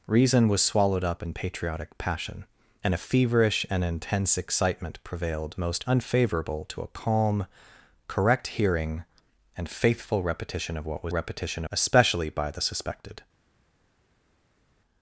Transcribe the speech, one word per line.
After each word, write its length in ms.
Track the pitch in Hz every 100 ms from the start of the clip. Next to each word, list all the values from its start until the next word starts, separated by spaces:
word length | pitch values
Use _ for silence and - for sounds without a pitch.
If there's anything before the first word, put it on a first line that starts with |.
| -
Reason 400 | 113 127 127 113
was 160 | 101
swallowed 400 | - 107 101 95
up 180 | 90 85
in 120 | 85
patriotic 640 | - 92 - 85 80 80 -
passion, 480 | - 82 - 87 - _ _ _
and 120 | 101
a 100 | 87
feverish 640 | - 131 123 117 110 - -
and 160 | 92
intense 540 | 90 85 - 101 98 -
excitement 600 | - - 92 87 82 -
prevailed 540 | - 85 85 78 78 -
most 260 | 87 85 -
unfavorable 800 | 127 - 127 120 82 78 78 -
to 140 | -
a 80 | 82
calm, 580 | - - 110 107 104 95 - - - _ _ -
correct 400 | - 101 127 -
hearing 560 | - 101 85 78 80 - _ _ _ _ -
and 120 | 87
faithful 540 | - 117 113 - 104
repetition 540 | 87 82 - 82 - 80
of 100 | 78
what 180 | 76
was 100 | 85
repetition, 540 | 85 - - 85 - 80
especially 580 | - - 127 120 87 78
by 220 | 76 73
the 100 | 76
suspected. 640 | - - - - - - - _ _ _ _ _ _ _ _ _ _ _ _ _ _ _ _ _